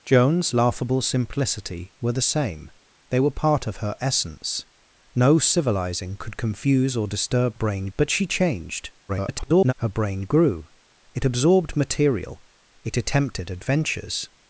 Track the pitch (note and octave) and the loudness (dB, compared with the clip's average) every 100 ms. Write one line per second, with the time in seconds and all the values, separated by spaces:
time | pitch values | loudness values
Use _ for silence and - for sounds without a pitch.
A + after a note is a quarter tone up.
0 | - B2+ B2+ F3 E3+ A#2+ A#2+ - B2 C3 | 6 6 6 2 2 2 2 0 -2 -2
1 | - B2+ A#2 - B2+ - - F2 F2 _ | 0 -2 -2 -2 -2 -4 -8 -10 -10 _
2 | A#2 A#2+ - D3+ B2 D#2 C#2+ - _ _ | -4 -2 -2 -2 -2 -6 -14 -20 _ _
3 | _ B2+ C#3+ - D#3 D3 - - G#2+ - | _ 2 2 2 2 2 0 -6 -6 -4
4 | C3+ - E2+ D2 - - - _ _ _ | -2 -2 -4 -8 -8 -8 -12 _ _ _
5 | _ B2 B2+ D#3+ - F3+ C3+ G2 F2+ F2+ | _ 2 4 4 4 2 0 -2 -2 -6
6 | F#2 G2 - - A2+ G2+ C#3 C3+ C3 B2 | -8 -8 -10 -4 -4 -2 2 2 2 0
7 | G#2 G2 - B2+ B2 - G#2+ G2 G2 - | -2 -4 -2 0 0 0 -2 -2 -6 -2
8 | D3 - F#3+ - - F#2 D#2+ - - _ | 0 0 -2 0 0 0 -8 -12 -12 _
9 | - G2 G2 - - E3+ D#3 - A2+ A2+ | -6 -4 -4 -6 2 4 4 2 -2 -2
10 | G#2 G2 F#2+ D3+ E3 E2 D2 _ _ _ | -2 -4 0 4 4 0 -8 _ _ _
11 | _ C3 C3 B2 D3 F#3+ E3 D3 C#3 - | _ -2 0 2 4 4 2 -2 -2 2
12 | D3 A2 - - _ _ _ _ A2 - | 2 0 -6 -12 _ _ _ _ -4 -4
13 | - C#3+ C#3 - F2 F2+ - C#3+ D3+ - | 0 0 0 -4 -8 -6 0 0 0 -4
14 | - - - _ | -6 -8 -10 _